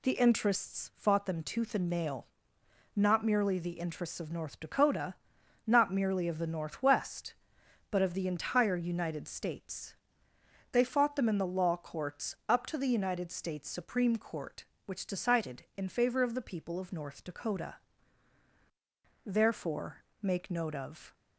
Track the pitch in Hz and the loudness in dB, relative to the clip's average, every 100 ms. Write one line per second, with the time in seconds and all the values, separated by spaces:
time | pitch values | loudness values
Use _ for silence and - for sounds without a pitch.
0 | 254 254 240 226 208 196 - - - _ | 0 4 4 6 2 0 -4 -12 -14 _
1 | - 202 190 170 151 233 226 226 180 170 | 2 2 2 -4 -2 -4 -2 0 0 0
2 | 160 135 - _ _ _ _ _ _ - | -2 -4 -10 _ _ _ _ _ _ 2
3 | 208 220 220 208 202 185 170 170 175 - | 4 4 4 2 2 0 -2 -4 -4 -4
4 | 170 - 156 165 160 - 156 - 294 190 | -8 -6 -6 -4 -6 -8 -6 4 4 4
5 | 151 - _ _ _ _ - 240 202 190 | -4 -8 _ _ _ _ 4 6 6 2
6 | 196 190 175 156 165 160 151 - 262 208 | 2 2 0 -2 -4 -4 -6 2 4 4
7 | - - - - _ _ _ _ _ 196 | 2 -12 -14 -18 _ _ _ _ _ 0
8 | 190 175 185 175 - 254 214 180 170 175 | 0 0 -4 -4 0 2 2 0 -2 -2
9 | 165 151 151 - 185 143 - - - - | -2 -4 -10 -6 -6 -6 -10 -14 -14 -18
10 | _ _ _ _ _ - _ 240 247 285 | _ _ _ _ _ -20 _ 2 4 4
11 | 294 285 226 202 185 185 180 175 - 165 | 4 4 2 2 0 2 2 2 -4 -4
12 | 143 - - - - 240 - 277 262 233 | -4 -6 -12 -10 0 0 0 -2 0 0
13 | 190 180 175 - 170 151 - - - 247 | 0 -4 -6 -6 -6 -6 -8 -10 -4 0
14 | 247 226 - 151 135 - - _ - 185 | 2 2 -4 -8 -8 -14 -20 _ -10 -10
15 | - 190 - 240 139 123 - - 190 - | -8 -4 2 2 0 -12 -12 -6 -4 0
16 | 247 247 247 233 - 170 - 175 180 165 | 0 2 0 -2 -6 -10 -6 -6 -4 -6
17 | 147 - - - 226 196 147 - _ _ | -6 -10 -14 -6 -4 -4 -6 -10 _ _
18 | _ _ _ _ _ _ _ _ _ _ | _ _ _ _ _ _ _ _ _ _
19 | _ _ - 196 220 226 170 147 165 - | _ _ -4 2 2 2 -4 -4 -6 -12
20 | _ _ 196 180 - 170 160 147 135 160 | _ _ -2 -2 -2 -4 -2 -4 -8 -12
21 | - _ _ | -20 _ _